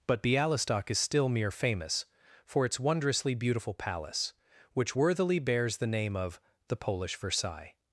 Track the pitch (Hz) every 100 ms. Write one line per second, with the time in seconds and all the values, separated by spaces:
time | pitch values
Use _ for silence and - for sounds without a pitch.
0 | - 120 120 131 156 143 - 107 - -
1 | - 147 131 117 104 - 127 98 78 -
2 | - _ _ - - 143 123 - 135 160
3 | 143 131 139 123 120 117 - 101 - 87
4 | 76 - - _ _ - - - 120 127
5 | 160 185 180 180 127 120 120 - 117 110
6 | 107 98 92 - _ _ _ 123 - 92
7 | 90 - 98 - 95 78 78 _ _